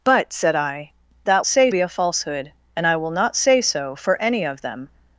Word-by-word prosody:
"But," 260 -3 +3
said 160 -3 0
I, 145 0 -4 0.3
"that 195 -1 +3
say 260 -2 +4
be 185 -7 0
a 180 - 0
falsehood, 160 -6 -3 0.2
and 165 - -3
I 165 0 +4
will 160 0 -5
not 200 +8 -1
say 260 -2 +4
so 140 - -1
for 185 +7 -1
any 225 -3 0
of 140 -2 -6
them." 130 +2 -10
165 Hz, 210 wpm, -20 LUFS, 145-205 Hz, 0.3 s, say